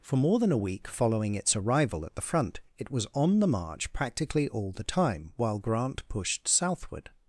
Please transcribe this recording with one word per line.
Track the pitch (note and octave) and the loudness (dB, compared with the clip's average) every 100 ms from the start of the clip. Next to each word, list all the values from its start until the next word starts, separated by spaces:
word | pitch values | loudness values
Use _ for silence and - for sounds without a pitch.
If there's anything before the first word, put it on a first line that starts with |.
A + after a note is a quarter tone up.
For | - C3+ | 0 2
more | C#3+ A#3 | 4 4
than | A3 | 4
a | |
week | B2 G2 F#2+ - | 2 0 -4 -8
following | - A#2 A2+ G#2 | 0 2 2 0
its | G#2 - | 0 0
arrival | G#2+ G2+ C#3 C#3+ D#2+ | 0 2 2 2 -2
at | D#2 | -6
the | - | -8
front | - E3 G2+ - - - | -2 0 0 -6 -16 -12
it | - | -4
was | C3 G#2+ | -4 -2
on | C#3+ D#3 G#3 | 2 4 6
the | G3+ | 4
march | G#2 E2 D2+ - | 2 -2 -6 -6
practically | - C3 - D3+ D#3 C#3+ | -4 -4 -4 -2 0 0
all | A2+ G2 | -2 -6
the | F#2 | -6
time | A2+ - E3 G2+ D#2+ | -4 2 2 0 -8
while | - A2+ G#2 | -2 -2 0
Grant | G#2 A2+ B2+ - - | 0 0 -2 -6 -6
pushed | G#2 F#2 - - | -4 -4 -4 0
southward. | - F3 F3+ - D#2 - _ | 0 0 -2 -6 -12 -14 _